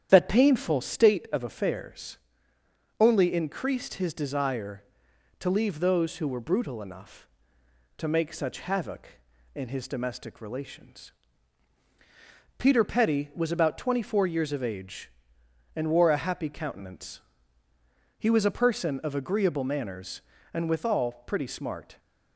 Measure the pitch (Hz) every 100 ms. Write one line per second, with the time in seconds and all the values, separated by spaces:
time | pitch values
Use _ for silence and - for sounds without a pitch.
0 | _ - - 220 285 262 - 139 - -
1 | 220 202 - 139 117 - 190 107 104 -
2 | - - _ _ _ _ _ _ _ _
3 | 226 220 180 170 156 - 269 254 - -
4 | 180 - 143 143 139 127 101 101 _ _
5 | _ _ _ _ 185 196 220 147 180 180
6 | 165 - 147 123 120 208 180 117 101 92
7 | 98 - - _ _ _ _ _ _ -
8 | 156 160 151 - 131 - - 190 117 90
9 | - - _ _ _ - 123 131 - 127
10 | 123 - 117 - 107 127 131 - - -
11 | - _ _ _ _ _ _ _ _ _
12 | _ - - - _ _ 262 247 208 240
13 | 208 143 143 - 160 165 160 - - 247
14 | - 208 185 165 151 143 123 98 95 -
15 | - _ _ _ _ _ _ - 156 165
16 | 170 143 180 180 156 - 156 - 95 92
17 | - - _ _ _ _ _ _ _ _
18 | _ _ 214 226 196 - 247 - 165 135
19 | 156 139 131 208 190 143 131 143 107 92
20 | 92 - _ _ _ 170 165 160 233 180
21 | 120 - - 196 131 - 135 87 - -
22 | _ _ _